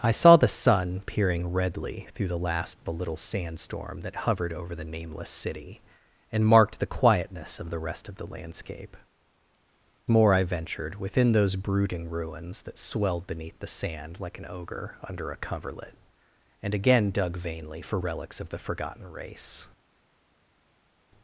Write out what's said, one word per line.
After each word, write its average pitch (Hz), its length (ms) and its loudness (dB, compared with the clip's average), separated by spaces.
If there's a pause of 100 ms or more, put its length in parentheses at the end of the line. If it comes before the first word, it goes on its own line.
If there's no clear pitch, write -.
I 113 80 4
saw 170 240 10
the 135 120 6
sun 95 580 4
peering 87 460 0
redly 90 640 -4
through 95 140 -2
the 85 100 -4
last 85 480 -2
a 82 100 -4
little 85 180 -4
sandstorm 85 840 -4
that 90 260 -8
hovered 90 260 0
over 87 220 -8
the 80 100 -8
nameless 82 460 -6
city, 80 500 -2 (520)
and 110 120 2
marked 110 360 8
the 104 80 0
quietness - 720 2
of 85 100 -8
the 82 80 -4
rest 80 300 -6
of 90 80 -12
the 85 100 -10
landscape. - 680 -10 (1120)
More 110 240 8
I 95 100 6
ventured 85 560 -6
within 117 340 2
those 101 220 4
brooding 95 540 -2
ruins 82 540 -6
that - 160 -8
swelled 92 480 0
beneath 82 320 -8
the 85 80 -8
sand 82 540 -2
like 87 180 -8
an - 100 -12
ogre - 480 -10 (100)
under 82 240 -6
a 69 60 -8
coverlet, - 560 -8 (720)
and 104 100 -2
again 104 380 4
dug 92 260 -2
vainly 82 460 -8
for 101 160 -4
relics 82 420 -4
of 80 120 -8
the - 80 -6
forgotten 87 500 -8
race. - 580 -6 (1600)